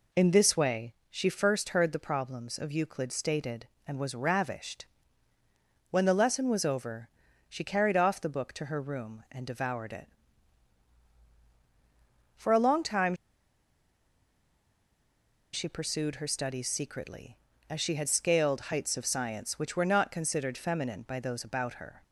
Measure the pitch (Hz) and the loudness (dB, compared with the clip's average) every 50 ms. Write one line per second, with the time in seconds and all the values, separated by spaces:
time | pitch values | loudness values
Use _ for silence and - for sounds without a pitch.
0 | _ _ _ 180 180 180 170 202 208 - - 165 151 127 117 113 117 120 _ _ | _ _ _ 6 6 8 8 8 8 8 4 4 2 2 0 -2 -6 -10 _ _
1 | _ _ - - - 185 - - - 202 214 - - - - 180 170 165 147 156 | _ _ -8 0 0 0 0 4 2 2 4 2 -2 0 4 4 4 4 2 -4
2 | - - 151 135 131 127 131 120 117 120 - - - 151 143 160 160 - - - | -4 -2 -2 -2 -2 -4 -8 -10 -8 -10 -8 -8 -6 -4 -2 -2 -2 -2 -2 -6
3 | 131 123 - - - 160 160 151 - 127 117 113 117 _ _ _ _ - 143 131 | -4 -4 -4 -4 -2 0 0 0 -2 -4 -8 -8 -10 _ _ _ _ -8 -4 -4
4 | 139 135 123 117 131 160 180 196 185 - 104 - - - - _ - _ _ _ | -4 -4 -4 -2 0 0 2 2 0 -2 -6 -10 -10 -14 -14 _ -18 _ _ _
5 | _ _ _ _ _ _ _ _ _ _ _ _ _ _ _ _ _ _ - 185 | _ _ _ _ _ _ _ _ _ _ _ _ _ _ _ _ _ _ 2 4
6 | 190 185 185 196 220 254 - - 262 254 226 202 185 156 135 131 - 120 113 113 | 4 4 6 6 4 2 2 0 0 0 0 2 2 0 0 0 -4 -6 -8 -8
7 | 117 _ _ _ _ _ _ _ _ _ - - 165 - - 202 214 214 190 180 | -12 _ _ _ _ _ _ _ _ _ -10 -10 -8 -2 2 2 2 4 6 6
8 | 175 190 196 - - 160 139 139 123 - - - 156 135 156 147 135 139 143 131 | 4 4 2 0 -6 -4 -2 -4 -6 -6 -8 -10 -6 -4 -4 -4 -4 -4 -6 -6
9 | 113 110 110 110 - _ - 127 127 127 123 - 135 127 127 117 110 104 107 101 | -6 -8 -12 -14 -16 _ -12 -10 -8 -8 -4 -2 -2 -2 -2 -4 -6 -8 -10 -12
10 | - _ _ _ _ _ _ _ _ _ _ _ _ _ _ _ _ _ _ _ | -12 _ _ _ _ _ _ _ _ _ _ _ _ _ _ _ _ _ _ _
11 | _ _ _ _ - _ _ _ - _ _ _ _ _ _ _ _ _ _ _ | _ _ _ _ -20 _ _ _ -20 _ _ _ _ _ _ _ _ _ _ _
12 | _ _ _ _ _ _ _ _ - 214 220 226 233 254 285 330 320 - 214 196 | _ _ _ _ _ _ _ _ 2 4 4 6 6 6 4 2 0 -2 0 0
13 | 185 180 180 - _ _ _ _ _ _ _ _ _ _ _ _ _ _ _ _ | 2 0 0 -4 _ _ _ _ _ _ _ _ _ _ _ _ _ _ _ _
14 | _ _ _ _ _ _ _ _ _ _ _ _ _ _ _ _ _ _ _ _ | _ _ _ _ _ _ _ _ _ _ _ _ _ _ _ _ _ _ _ _
15 | _ _ _ _ _ _ _ _ _ _ - - - 160 - - 160 - - 156 | _ _ _ _ _ _ _ _ _ _ -8 -6 -6 -6 -6 -6 -6 -4 -2 -2
16 | 151 151 139 127 151 147 - - 139 135 131 127 123 - - - 147 - - 131 | -2 -2 -4 -4 -6 -6 -4 -4 -4 -4 -4 -4 -6 -4 -4 -4 -6 -6 -8 -10
17 | - - - - - 123 117 _ _ _ _ _ _ - 151 151 - - 160 147 | -10 -10 -12 -14 -14 -18 -20 _ _ _ _ _ _ -8 -6 -4 -2 -2 -2 -2
18 | 147 131 - - - 175 170 165 151 143 139 127 - - 165 147 - - - 131 | 0 0 0 2 4 4 4 6 6 4 2 0 -2 -2 -2 -2 -2 -2 -4 -2
19 | 123 - - 131 127 117 110 104 - - - - 151 - - 180 175 180 196 202 | -2 -2 -2 0 -2 -4 -4 -6 -6 -8 -4 -4 -6 -4 0 0 2 4 4 2
20 | - - - 175 160 - - 156 135 131 127 - - 175 170 165 139 123 104 90 | 2 0 -4 -4 -4 0 -2 0 -2 -2 -6 -4 -2 -2 -2 0 -2 -4 -4 -8
21 | 117 - 131 131 120 127 120 117 - 110 - 131 127 123 - - - - - - | -8 -8 -8 -6 -4 -4 -4 -6 -6 -4 -4 -2 -2 -4 -6 -10 -14 -14 -16 -20
22 | _ _ | _ _